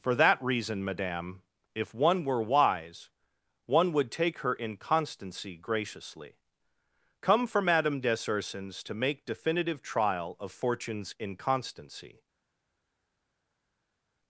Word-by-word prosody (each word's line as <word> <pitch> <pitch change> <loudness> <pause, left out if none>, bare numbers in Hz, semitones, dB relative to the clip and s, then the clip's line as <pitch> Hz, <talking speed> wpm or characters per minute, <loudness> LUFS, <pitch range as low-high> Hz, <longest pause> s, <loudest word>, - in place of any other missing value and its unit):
For 125 -1 +1
that 130 - +7
reason, 115 -5 -1
Madame, 90 -1 -5 0.3
if 110 0 -4
one 165 +8 +3
were 130 -3 +1
wise, 105 - +2 0.6
one 170 +1 +4
would 140 -6 +1
take 165 0 0
her 125 -2 0
inconstancy 105 - -3
graciously." 105 +5 -6 0.9
come 215 +6 +5
for 225 -4 +1
Madame 160 -6 +3
des 115 -3 0
Ursins 100 -2 -4
to - - -8
make 135 +6 -2
definitive 165 -3 -1
trial 95 -6 -1
of 100 -2 -8
Fortune's 115 -3 -4
inconstancy. 100 - -5
115 Hz, 110 wpm, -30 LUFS, 100-150 Hz, 0.9 s, that